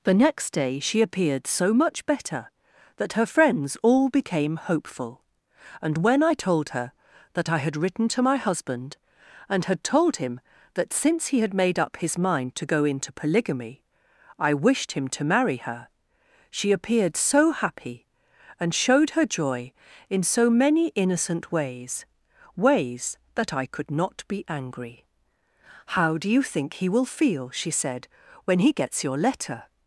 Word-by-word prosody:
The 190 - +4
next 290 +8 +4
day 135 -5 -2
she 220 +10 0
appeared 180 - 0
so 195 +5 +2
much 315 +5 +2
better 300 -2 -3 0.5
that - - -4
her 225 +1 +2
friends 235 - +3
all 260 +4 +6
became 160 - 0
hopeful, 135 -7 -5 0.6
and 155 0 -2
when 240 - +4
I 325 0 +4
told 170 - -1
her 125 +1 -6 0.4
that 170 -2 -3
I 165 - +2
had 160 +1 -3
written 190 +8 -1
to 250 +2 0
my 265 +2 +4
husband 145 - -4 0.5
and 190 -4 0
had 185 -4 -2
told 310 +3 +3
him, 125 -1 -6 0.3
that 175 - -2
since 325 +3 +2
he 265 -4 +2
had 220 -3 -1
made 185 -2 +1
up - - -1
his 170 -1 -3
mind 165 -9 -1
to - - -6
go 150 -2 +2
into 140 -2 -2
Polygamy, 150 - -2 0.6
I 150 - +2
wished 250 - +2
him 135 -5 -4
to 145 - -4
marry 220 - +2
her, 115 0 -10 0.6
she 205 - -1
appeared 200 -3 +1
so 295 +3 +5
happy 120 - -6 0.6
and 170 -1 -1
showed 275 - +5
her 320 0 +3
joy 130 - -3 0.4
in 190 -1 0
so 235 +7 +4
many 295 +7 +4
innocent 180 -3 -1
ways 130 -6 -4 0.5
ways 170 - +1 0.2
that 230 -2 -2
I 130 0 -2
could 150 +4 -9
not 170 +6 -3
be 200 -2 -6
angry." 125 -6 -10 0.9
How 160 0 +3
do 195 +4 -5
you 260 +5 +4
think 155 - -4
he 185 -1 -2
will 245 +5 +2
feel," 150 - -1
she 165 +4 -4
said," 125 -4 -2 0.4
when 185 -2 +3
he 290 +10 +6
gets 270 - -3
your 135 -2 -3
letter.' 260 - -2
175 Hz, 165 wpm, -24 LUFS, 140-235 Hz, 0.9 s, all